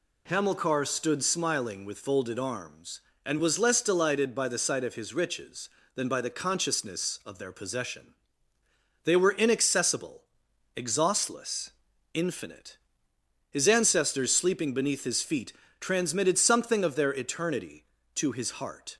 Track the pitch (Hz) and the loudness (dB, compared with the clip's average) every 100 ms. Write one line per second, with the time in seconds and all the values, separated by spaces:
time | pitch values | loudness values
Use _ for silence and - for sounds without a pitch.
0 | _ _ - 185 202 180 165 147 139 - | _ _ -4 0 0 0 2 2 2 0
1 | 160 139 131 170 165 151 120 98 98 101 | 0 2 2 0 0 0 -2 -6 -10 -8
2 | - 139 120 113 131 110 82 78 85 - | 0 0 2 -2 -4 -6 -10 -16 -16 -16
3 | _ _ - 151 165 156 233 240 - 180 | _ _ -4 0 2 4 4 4 2 2
4 | 160 143 135 120 127 120 - 135 123 120 | 2 2 0 0 -2 -2 -2 -2 -2 -6
5 | 101 123 170 - - - - _ _ - | -6 -4 -4 -6 -12 -16 -16 _ _ -4
6 | 127 127 120 - 175 190 - - 104 87 | 0 0 -2 -4 -2 0 0 -2 -4 -6
7 | - - 110 95 95 - 98 123 123 - | -6 -6 -14 -12 -14 -10 -6 -4 -4 -10
8 | - _ _ _ _ _ _ _ _ _ | -16 _ _ _ _ _ _ _ _ _
9 | - 180 190 196 226 220 - - - 123 | 2 4 4 4 2 4 2 2 2 -2
10 | - - _ _ _ _ _ - 123 127 | -6 -18 _ _ _ _ _ -10 -4 2
11 | 165 208 - 85 - - - _ _ _ | 2 2 -2 -6 -8 -8 -10 _ _ _
12 | _ 156 175 - 85 71 - - _ _ | _ -4 -4 -4 -14 -14 -20 -20 _ _
13 | _ _ _ _ _ 147 151 226 220 180 | _ _ _ _ _ 2 4 6 6 4
14 | 143 135 123 - 180 190 156 127 143 139 | 2 0 0 2 2 0 -2 0 -2 -2
15 | 131 117 - 151 101 - _ _ - 185 | -2 -4 -2 -4 -4 -18 _ _ -2 0
16 | 175 180 185 180 - 233 233 220 175 143 | 0 2 2 4 6 4 4 2 2 2
17 | 139 135 123 - 170 127 85 73 _ _ | 0 0 -6 -4 -2 -2 -6 -18 _ _
18 | _ - 147 120 113 - 120 73 - | _ -2 -2 -2 -6 -6 -10 -10 -14